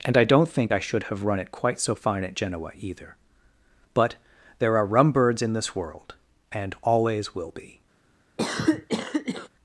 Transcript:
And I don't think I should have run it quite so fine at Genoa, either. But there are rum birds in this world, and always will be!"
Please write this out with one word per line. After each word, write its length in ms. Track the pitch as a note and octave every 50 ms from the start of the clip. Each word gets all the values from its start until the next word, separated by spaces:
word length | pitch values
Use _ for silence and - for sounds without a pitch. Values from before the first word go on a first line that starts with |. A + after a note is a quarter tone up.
| -
And 140 | C3 B2+
I 60 | B2+ A#2
don't 260 | A2+ C#3 C#3+ E3+ E3
think 240 | - C#3+ A#2 G#2+
I 80 | G#2+ F#2+
should 260 | - - - G#2+ -
have 200 | - G#2+ G2 G2+
run 140 | G#2 G2+ F#2+
it 120 | F2+ -
quite 300 | - - - B2 B2 -
so 140 | - -
fine 300 | G#2+ - - A2 G2+ G2
at 140 | F#2 F2+ F#2+
Genoa, 360 | - G#2+ F#2+ F2+ E2 D#2+ D#2+ - -
either. 380 | - F#2+ F2 - D2 - - _ _ _ _ _ _ _ _ _ _ _ _ _ _ _ _
But 240 | A#2+ A2+ A#2 - _ _ _ _ _ _ - - _
there 180 | B2 A2+ A2+
are 80 | A2 G#2
rum 280 | G2 G#2+ A#2+ C#3+ D#3 B2+
birds 280 | C3+ B2 A#2+ A#2 A2+
in 120 | A#2+ A2 A2
this 220 | A2 G#2+ - -
world, 400 | F#2+ E2+ D#2+ D#2 E2+ _ - - _ _ _ _ _ _ _
and 240 | - G#2+ G2 F#2+ F#2 - -
always 520 | A#2 A#2 A2+ A2+ A2+ A2 G#2+ G2+ - _
will 160 | F#2 E2 E2
be!" 300 | _ - - - - _ _ _ _ _ _ _ _ _ _ _ _ - - - - - - - D4+ - - _ A3+ - - - - D4+ D4+ - - - - - _ _